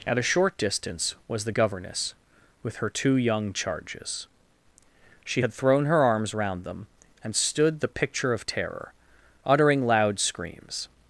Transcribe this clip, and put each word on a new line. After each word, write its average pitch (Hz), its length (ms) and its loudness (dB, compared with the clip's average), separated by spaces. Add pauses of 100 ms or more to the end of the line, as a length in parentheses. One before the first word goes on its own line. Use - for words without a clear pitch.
At 120 120 0
a 123 60 0
short 185 340 2
distance - 580 -4 (120)
was 110 160 -4
the 107 80 -4
governess 98 640 -2 (480)
with - 140 -6
her 107 120 -4
two 135 280 0
young 107 360 0
charges. - 760 -8 (1000)
She - 180 0
had 127 140 0
thrown 135 320 4
her 156 160 4
arms 110 320 2
round 98 300 -4
them, 92 220 -10 (380)
and 110 100 -6
stood 156 460 2
the - 80 0
picture - 440 -2
of 110 140 -4
terror, - 480 -8 (500)
uttering 143 400 6
loud 107 360 4
screams. - 680 -6 (220)